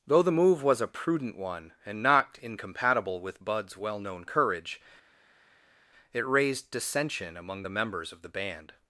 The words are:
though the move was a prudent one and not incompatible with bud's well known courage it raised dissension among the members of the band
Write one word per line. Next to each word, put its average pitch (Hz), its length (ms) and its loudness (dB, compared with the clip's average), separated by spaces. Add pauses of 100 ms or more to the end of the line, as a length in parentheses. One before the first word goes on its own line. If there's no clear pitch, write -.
though 160 160 6
the 175 80 4
move 170 320 6
was 135 180 4
a 107 60 0
prudent 151 500 -2
one 87 360 -8 (120)
and 104 160 -8
not 135 400 4
incompatible 101 800 0
with 95 220 -10
bud's 104 340 -4
well 104 220 -6
known 95 260 -10
courage 98 560 -2 (1300)
it 120 140 -2
raised 135 440 0
dissension 120 680 -4
among 95 280 -10
the 95 80 -10
members 98 420 -4
of 87 120 -20
the 90 60 -16
band 85 440 -10 (160)